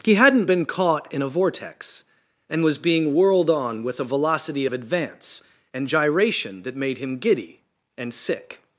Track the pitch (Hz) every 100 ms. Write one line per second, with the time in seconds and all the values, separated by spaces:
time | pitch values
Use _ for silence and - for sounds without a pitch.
0 | - 202 262 262 180 180 160 - 180 151
1 | - 143 139 151 185 - 87 - - -
2 | _ _ _ _ _ 156 160 131 170 165
3 | 156 147 196 190 170 156 123 110 120 123
4 | 127 139 151 156 - 143 135 127 113 175
5 | 127 - - - _ _ _ 131 135 156
6 | 151 160 220 - 107 95 123 131 135 123
7 | 135 131 214 139 90 - _ _ _ -
8 | 120 - - 123 - - _